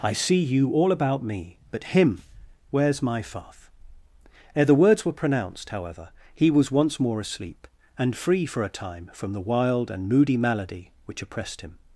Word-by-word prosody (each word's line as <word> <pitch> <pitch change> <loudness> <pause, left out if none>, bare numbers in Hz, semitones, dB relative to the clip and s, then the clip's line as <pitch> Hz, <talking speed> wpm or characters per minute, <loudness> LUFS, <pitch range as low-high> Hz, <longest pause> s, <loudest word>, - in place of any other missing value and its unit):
I 105 0 0
see 180 +11 +2
you 135 -4 +1
all 170 +5 +3
about 135 -6 -1
me 90 -5 -9
but - - -8
him - - +4 0.5
where's 140 0 +1
my 115 -4 -2
fath" - - -16 0.8
Ere 145 -1 +4
the 145 -1 +7
words 215 +7 +6
were 170 - -1
pronounced, 140 -5 -4
however, 85 -4 -10 0.3
he 160 +1 +4
was 145 -2 +3
once 150 +2 +1
more 120 -5 -1
asleep, 105 - -10 0.3
and 125 -2 -1
free 180 - 0
for 125 -5 -4
a 100 - -5
time 90 -2 -12
from 100 -2 -8
the 100 - -7
wild 120 +2 0
and 95 0 -8
moody 135 +3 +4
malady 100 -7 -3
which - - -10
oppressed - - -10
him. - - -18
125 Hz, 180 wpm, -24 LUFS, 105-145 Hz, 0.8 s, the